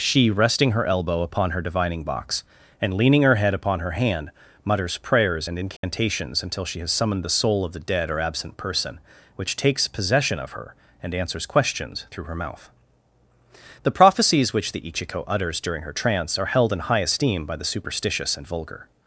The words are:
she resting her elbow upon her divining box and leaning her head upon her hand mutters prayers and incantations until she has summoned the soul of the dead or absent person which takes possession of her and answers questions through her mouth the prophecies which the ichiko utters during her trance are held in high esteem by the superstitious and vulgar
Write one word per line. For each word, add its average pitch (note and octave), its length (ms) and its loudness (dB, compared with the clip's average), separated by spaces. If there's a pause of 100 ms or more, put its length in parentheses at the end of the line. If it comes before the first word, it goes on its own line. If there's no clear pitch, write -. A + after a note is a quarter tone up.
she A#2+ 300 4
resting A2+ 400 4
her A2 160 0
elbow F2 340 0
upon F2+ 300 0
her F2+ 100 -2
divining E2+ 420 -2
box - 400 -6 (380)
and G2 140 -2
leaning C3 260 6
her C3+ 140 6
head G2+ 180 2
upon F#2+ 280 -2
her F2 100 -4
hand F2 400 -2 (340)
mutters G2 320 0
prayers F#2 500 2
and F2 140 -6
incantations F#2+ 880 -4
until F#2 200 -6
she - 140 -8
has E2 140 -4
summoned G#2 320 0
the - 120 -2
soul G#2 280 2
of E2+ 80 -4
the F2 80 -8
dead E2+ 280 -2
or D#2 120 -2
absent E2 380 -4
person - 420 -6 (340)
which - 220 -4
takes C#3 320 2
possession G#2 500 0
of C2+ 140 -8
her - 240 -14 (260)
and F2+ 140 -4
answers F2 320 -4
questions - 640 0
through - 120 -10
her D#2+ 120 -8
mouth E2 340 -8 (1120)
the - 80 2
prophecies F3+ 640 6
which G#2 160 -2
the - 120 -6
ichiko E2+ 440 -6
utters F2+ 340 -2
during E2 220 -4
her D2 100 -10
trance F#2 460 0
are F#2 80 -2
held A#2 260 2
in F#2 60 -2
high G#2+ 220 0
esteem F#2+ 440 0
by D#2+ 120 -6
the - 80 -10
superstitious - 720 -4
and - 100 -14
vulgar - 420 -8 (200)